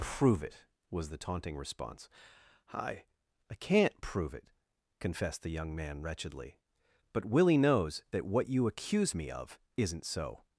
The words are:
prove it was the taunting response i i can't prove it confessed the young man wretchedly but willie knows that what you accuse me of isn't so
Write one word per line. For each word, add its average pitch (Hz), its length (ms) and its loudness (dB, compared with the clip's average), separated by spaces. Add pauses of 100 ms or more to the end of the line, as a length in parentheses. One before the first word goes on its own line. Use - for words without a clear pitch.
prove 110 420 4
it - 220 -12 (240)
was 82 200 -4
the 78 80 -10
taunting 87 400 -6
response - 520 -10 (640)
i - 320 -8 (460)
i - 40 -8
can't - 460 2
prove 85 340 -4
it - 160 -16 (480)
confessed 87 440 -4
the 85 80 -6
young 80 260 -4
man 73 260 -6
wretchedly 78 560 -10 (540)
but 113 120 -2
willie 156 340 6
knows 127 520 4
that 98 140 -2
what 104 240 0
you 127 180 2
accuse 202 480 0
me 78 160 -4
of 64 280 -12 (180)
isn't 85 280 -2
so 69 380 -6 (160)